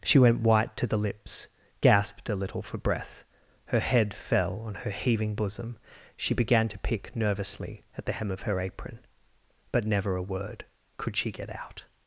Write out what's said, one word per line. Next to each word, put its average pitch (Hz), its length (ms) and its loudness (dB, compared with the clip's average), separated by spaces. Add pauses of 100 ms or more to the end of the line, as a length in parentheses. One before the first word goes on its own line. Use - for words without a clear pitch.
She - 160 6
went 120 220 8
white 110 360 4
to 120 100 0
the 107 100 0
lips, - 500 -4 (320)
gasped 104 500 4
a 107 60 0
little 98 280 -4
for - 160 -8
breath, - 440 -4 (420)
her 120 140 2
head 110 360 2
fell 98 460 0
on 110 140 -8
her - 140 -6
heaving 107 460 0
bosom, 107 420 -4 (400)
she - 160 -2
began 113 360 4
to - 100 -8
pick - 380 -2
nervously 104 680 -2 (120)
at - 100 -6
the 104 60 -2
hem 104 180 -4
of 92 120 -4
her 95 180 -2
apron, 92 400 -6 (720)
but 113 140 0
never 101 300 0
a 92 60 -2
word 95 440 -6 (320)
could - 180 -4
she - 160 -2
get 101 180 -8
out. - 360 -12 (200)